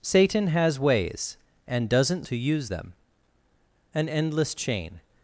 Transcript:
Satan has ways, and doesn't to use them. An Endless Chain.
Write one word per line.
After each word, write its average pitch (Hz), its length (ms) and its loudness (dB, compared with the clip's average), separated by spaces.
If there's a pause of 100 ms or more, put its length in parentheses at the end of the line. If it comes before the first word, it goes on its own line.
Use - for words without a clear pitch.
Satan 196 440 4
has 160 320 2
ways, 123 580 0 (300)
and 120 200 -2
doesn't 139 400 2
to - 140 -6
use 131 340 -2
them. 87 260 -8 (1000)
An 156 160 -2
Endless 156 440 0
Chain. 87 460 -6 (240)